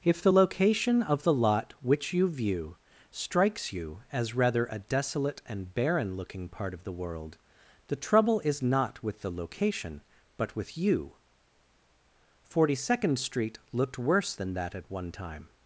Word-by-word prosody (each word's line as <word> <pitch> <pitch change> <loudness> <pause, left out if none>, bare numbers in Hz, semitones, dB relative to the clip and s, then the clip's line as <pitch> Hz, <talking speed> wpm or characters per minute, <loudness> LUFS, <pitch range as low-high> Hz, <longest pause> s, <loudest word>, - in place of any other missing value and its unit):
If 170 0 +3
the 190 - +7
location 215 +6 +5
of 145 -8 0
the 165 - +5
lot 110 -4 +2
which 140 +6 +1
you 185 +1 +4
view 95 - -3 0.3
strikes 200 - +1
you 85 +2 -8
as 120 -3 -2
rather 125 -1 +3
a 110 -2 -7
desolate 135 +6 -2
and 95 -5 -9
barren 120 - 0
looking 95 -1 -8
part 95 +1 -7
of 90 0 -14
the 95 - -7
world 85 -3 -8 0.5
the - - -3
trouble 220 0 +5
is 145 -2 -1
not 130 -1 +1
with 105 -2 -5
the 100 - -4
location 85 - -3 0.4
but - - -3
with - - -7
you. 195 +3 0 1.3
Forty 160 -4 +3
second 180 - +1
Street 115 -4 -3
looked 130 +2 -1
worse 165 +10 +2
than 95 -1 -5
that 90 +1 -5
at 95 - -11
one 90 -3 -6
time. 85 -4 -12
125 Hz, 160 wpm, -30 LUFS, -, 1.3 s, the